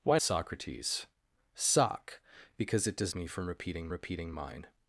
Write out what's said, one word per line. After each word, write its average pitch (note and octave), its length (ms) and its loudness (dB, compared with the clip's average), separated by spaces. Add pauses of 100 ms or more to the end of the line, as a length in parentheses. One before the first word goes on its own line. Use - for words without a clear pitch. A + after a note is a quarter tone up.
Why D3+ 180 6
Socrates? - 840 -2 (480)
Soc. - 640 2 (380)
Because G#2+ 300 2
it G#2 100 -2
does F#2+ 180 0
me F2 120 -4
from F2+ 200 -6
repeating E2+ 440 -6
repeating E2+ 420 -6
mine. D2+ 360 -8 (220)